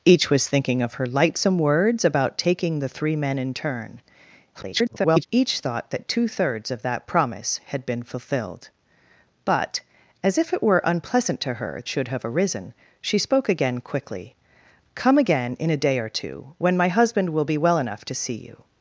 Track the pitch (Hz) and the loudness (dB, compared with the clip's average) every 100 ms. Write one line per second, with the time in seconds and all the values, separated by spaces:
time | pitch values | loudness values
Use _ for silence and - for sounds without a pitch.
0 | - 175 - 139 - 139 131 127 120 - | 8 6 6 2 2 0 0 0 -2 -4
1 | 127 135 165 - 196 180 151 151 208 233 | -4 2 0 2 0 2 2 4 2 2
2 | 170 139 131 - 175 180 175 156 135 - | 2 2 0 0 0 0 -2 -2 -4 -4
3 | 156 156 139 135 131 123 156 123 110 117 | -2 -2 -2 -2 -4 -4 -6 -6 -10 -16
4 | _ _ - - _ - 98 - 240 - | _ _ -20 -20 _ -14 -8 -2 -4 0
5 | 180 160 - 240 262 - 135 120 - - | 4 4 2 0 0 -2 -4 -6 -6 -8
6 | - - 233 - 165 113 - 120 127 123 | -4 -2 -2 -2 -2 -2 -6 -6 -4 -6
7 | - 175 135 101 - - - 139 127 120 | -2 0 0 -4 -8 -8 -6 -6 -4 -6
8 | 120 127 - 131 98 90 - _ _ _ | -6 -10 -4 -4 -4 -10 -18 _ _ _
9 | _ _ _ _ - 165 - - _ _ | _ _ _ _ 0 0 0 -6 _ _
10 | _ _ 196 190 330 359 220 185 - 175 | _ _ 0 2 0 0 2 2 2 -2
11 | - 247 - 147 139 123 104 71 - 147 | 0 0 0 -4 -4 -6 -6 -8 -6 -4
12 | 123 127 117 135 196 104 92 - _ _ | -2 -4 -2 -2 0 -2 -10 -18 _ _
13 | - 208 - 269 254 170 131 123 - 139 | -2 -2 2 0 2 0 0 -2 -4 -6
14 | - 95 101 _ _ _ _ _ _ - | -6 -12 -12 _ _ _ _ _ _ -2
15 | 254 285 240 143 123 127 165 147 147 131 | 4 4 4 2 0 -2 0 2 2 0
16 | 110 - 78 67 139 - 175 180 180 185 | -2 -6 -8 -10 -16 -2 0 2 2 4
17 | 233 214 180 156 147 151 170 170 120 104 | 4 2 0 0 0 2 2 2 0 -6
18 | - 131 - 110 - - _ _ | -8 -8 -6 -8 -10 -20 _ _